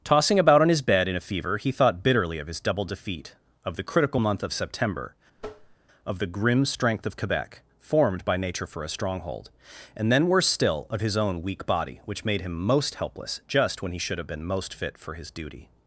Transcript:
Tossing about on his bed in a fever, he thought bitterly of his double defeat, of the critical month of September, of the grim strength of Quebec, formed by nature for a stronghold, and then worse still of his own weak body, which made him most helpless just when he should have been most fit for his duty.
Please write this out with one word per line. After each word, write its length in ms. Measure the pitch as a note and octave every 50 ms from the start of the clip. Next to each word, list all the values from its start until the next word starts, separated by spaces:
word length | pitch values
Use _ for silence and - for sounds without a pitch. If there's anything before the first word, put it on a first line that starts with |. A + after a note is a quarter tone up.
| _
Tossing 360 | - D3 D3 D3 - G#3 G3
about 220 | E3+ D#3 D3 D3+
on 80 | D#3 E3+
his 120 | E3+ D3+
bed 260 | B2+ - G2+ F#2 F#2
in 80 | F#2 F2+
a 60 | F2+
fever, 360 | - - G2+ F2 D#2 F2+ G2
he 140 | G#2+ - C3+
thought 320 | B2+ - C#3 A#2+ F#2 F2+ G2
bitterly 360 | C3 C3 A#2 F#2 E2 E2 D#2
of 80 | D2
his 120 | E2 E2 -
double 260 | - A2 F#2 F#2 G2+
defeat, 500 | E2+ G2 - - G#2+ F2+ D2+ - - - _ _ _ _ _ _
of 120 | G2 E2
the 80 | F#2 -
critical 360 | - - E3+ D3+ C3+ -
month 260 | B2 A2 G#2+ G#2 F#2+ -
of 100 | F#2 -
September, 640 | - F#2+ E2+ - - A#2+ A2 F2+ C#2 A#1+ - _ _ _ _ _ _ - - - - - _ - _ _ _ _ _ _
of 140 | - G2+
the 80 | F2+ G#2
grim 400 | F#2 F2 G2+ G#2 A#2+ A#2+ B2+ C#3
strength 400 | - - - C3 A#2 A2 G2+ -
of 100 | G#2 -
Quebec, 460 | - - F#2+ F#2 D2+ - - - - _ _ _ _
formed 440 | _ - - - C#3+ G#2+ F#2 F2 -
by 100 | G2+ F#2
nature 300 | F#2 F#2+ F2+ F2 - F#2+
for 160 | - - E2
a 80 | D2+ D#2
stronghold, 640 | - - G#2+ F#2+ F#2 F2+ E2 E2 B1+ G#1 - - _ _ _ - - - - - _
and 160 | - A2 A2
then 160 | B2 C#3 D#3+
worse 200 | F3 F3+ F#3+ F3
still 400 | - - - C3 G2+ D#2+ D2 - -
of 100 | A#2 G2+
his 160 | G#2+ A2 F#2+
own 260 | G#2+ G#2+ G2+ F2+ E2+
weak 240 | E2 G2 F#2 - -
body, 340 | - G2 E2+ D#2+ C#2+ B1 - -
which 200 | - G2+ - -
made 160 | A2+ G#2 F#2+
him 120 | F2+ F2+ E2+
most 420 | E2 F2+ G#2+ C3 D3 C#3+ - -
helpless 440 | - E2+ D#2+ - - - - - - _
just 340 | - - C#3 B2+ G2 - -
when 100 | G2 F2+
he 80 | F2+ E2+
should 180 | - - G2
have 100 | E2+ D#2+
been 160 | D#2+ E2 D2+ D#2
most 300 | F2+ F#2+ F#2+ F#2 - -
fit 240 | - - D#2 -
for 160 | - - - D#2
his 160 | E2 D#2 -
duty. 400 | _ E2+ D#2 D2 - B1 E2+ _ _ _ _